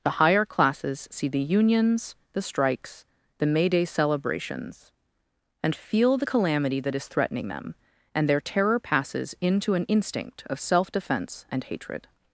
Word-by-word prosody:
The -, -, 0 dB
higher 180 Hz, +7 st, +6 dB
classes 135 Hz, -6 st, 0 dB
see 145 Hz, -, -3 dB
the 140 Hz, 0 st, -1 dB
unions, 225 Hz, -, +3 dB, 0.2 s
the 195 Hz, -, -2 dB
strikes, 135 Hz, -8 st, -2 dB, 0.3 s
the 150 Hz, -, 0 dB
May 155 Hz, +4 st, +3 dB
Day 175 Hz, -1 st, +3 dB
Celebrations, 150 Hz, -, -3 dB, 0.7 s
and 155 Hz, 0 st, 0 dB
feel 245 Hz, +5 st, +2 dB
the 280 Hz, -, -1 dB
calamity 150 Hz, -, +1 dB
that 135 Hz, +1 st, -3 dB
is 135 Hz, -, -5 dB
threatening -, -, -2 dB
them, -, -, -9 dB, 0.4 s
and 155 Hz, -1 st, +1 dB
their 145 Hz, 0 st, +4 dB
terror 210 Hz, +8 st, +2 dB
passes 145 Hz, -, -2 dB
into 200 Hz, +3 st, +1 dB
an 180 Hz, -1 st, 0 dB
instinct 215 Hz, -1 st, -2 dB
of -, -, -6 dB
self 180 Hz, +1 st, +2 dB
defense 200 Hz, -, -4 dB
and -, -, -3 dB
hatred. -, -, -9 dB
175 Hz, 155 wpm, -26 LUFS, 145-210 Hz, 0.7 s, higher